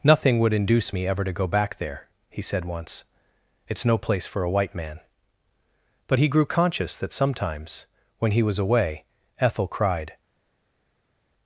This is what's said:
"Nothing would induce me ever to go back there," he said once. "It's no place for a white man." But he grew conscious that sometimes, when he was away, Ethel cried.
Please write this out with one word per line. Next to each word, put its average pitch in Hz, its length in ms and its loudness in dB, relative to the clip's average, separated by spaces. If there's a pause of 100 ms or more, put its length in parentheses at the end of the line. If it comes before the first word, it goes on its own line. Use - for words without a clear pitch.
"Nothing 139 360 6
would 113 140 4
induce 107 420 2
me 92 140 -2
ever 95 180 -2
to 92 80 -4
go 95 120 -2
back 101 320 -2
there," 73 300 -8 (220)
he - 120 -8
said 92 220 -2
once. 85 400 -6 (640)
"It's - 180 -2
no 117 120 4
place 98 300 -2
for 95 160 -4
a 87 60 0
white 98 260 0
man." 78 240 -8 (1040)
But 127 140 0
he 147 100 4
grew 147 180 4
conscious 170 520 0
that - 160 -4
sometimes, 80 720 -2 (320)
when 110 140 2
he 113 100 4
was 104 160 0
away, 98 480 0 (340)
Ethel 110 280 0
cried. 87 480 -4 (1300)